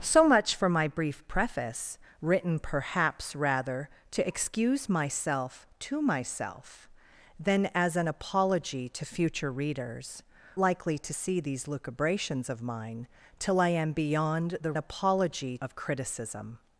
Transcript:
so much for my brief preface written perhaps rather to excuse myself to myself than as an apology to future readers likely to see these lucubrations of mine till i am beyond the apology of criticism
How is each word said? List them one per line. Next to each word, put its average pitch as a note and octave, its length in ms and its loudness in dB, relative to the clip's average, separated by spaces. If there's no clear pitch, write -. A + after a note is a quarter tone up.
so D#4+ 240 8
much B3 280 6
for G3 120 2
my E3 200 4
brief D3+ 400 -4
preface - 720 -4
written F3 340 2
perhaps - 800 -2
rather C3+ 520 0
to - 180 0
excuse A#3 640 0
myself C#3+ 800 -2
to D4 200 -4
myself C3 880 -4
than G3 360 2
as F3 200 2
an E3+ 120 2
apology E3 840 0
to - 160 -8
future D#3 460 -2
readers C3 720 -6
likely F3+ 400 2
to - 140 -8
see F#3 260 -2
these C#3 260 -4
lucubrations C#3+ 840 -2
of A#2 120 -6
mine A2+ 460 -8
till F#3 200 4
i F3 100 6
am D#3+ 240 2
beyond D#3+ 680 0
the D#3 160 -2
apology E3 840 0
of C3 120 -6
criticism A2+ 840 -6